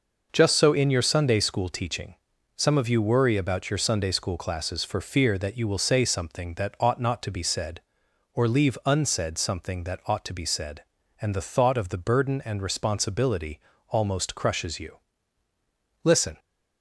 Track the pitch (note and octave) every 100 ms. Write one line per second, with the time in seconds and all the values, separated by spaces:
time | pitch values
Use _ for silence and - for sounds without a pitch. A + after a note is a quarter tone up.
0 | _ _ _ - D#3+ - D3+ C#3+ C#3 C3
1 | - D#3 C#3+ A2 - - F#2 - F2+ -
2 | - - _ _ _ - - D3 A#2 A#2
3 | G#2 B2 C3 G#2 F2+ F#2 - G2 - G#2+
4 | F#2+ - - E2+ - E2 - E2+ - G2
5 | - C#3+ B2+ G2 G2 A#2+ A2 G2 - C3
6 | A#2 - E2+ - F2 E2+ G2+ - A#2+ B2
7 | A#2 B2 - F2 E2+ - D#2 E2 _ _
8 | _ _ _ - A#2+ B2+ D3 - - D3
9 | D3 - E2 E2 - F#2 - F#2 F2 F2+
10 | - G#2+ - F2+ D#2+ - D2+ D2 _ _
11 | _ _ G#2+ F#2+ - - B2 B2+ F#2 G2
12 | G2+ B2 C3+ C3+ A#2 G#2 F#2 - A2 G#2
13 | - G2 C3 F#2+ D#2 D2 _ _ _ A2+
14 | G#2 F#2+ - - A#2 - F2+ - D#2 -
15 | _ _ _ _ _ _ _ _ _ _
16 | D#3 E3+ - D#2 _ _ _ _